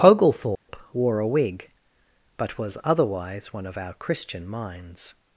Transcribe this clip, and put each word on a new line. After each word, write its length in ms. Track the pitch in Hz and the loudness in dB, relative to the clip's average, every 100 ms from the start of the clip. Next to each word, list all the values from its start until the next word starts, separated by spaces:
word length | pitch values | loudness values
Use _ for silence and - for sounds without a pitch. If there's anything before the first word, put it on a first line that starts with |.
Oglethorpe 720 | 180 208 175 - 117 98 _ - - | 10 8 6 2 -4 -6 _ -20 -10
wore 260 | 123 123 107 | -2 0 0
a 80 | 110 | 0
wig, 420 | 147 117 90 - _ _ _ _ _ _ - | 0 0 -4 -16 _ _ _ _ _ _ -6
but 200 | 113 - | -6 -4
was 200 | 107 98 143 | -8 -6 0
otherwise 680 | 165 120 95 90 101 - | 2 2 0 -6 -10 -10
one 140 | 107 95 | -10 -8
of 120 | 95 | -8
our 180 | 92 | -10
christian 520 | - - - - 90 87 | -10 -6 -6 -6 -12 -10
minds. 680 | 110 107 87 87 87 - _ _ | -10 -10 -12 -16 -16 -16 _ _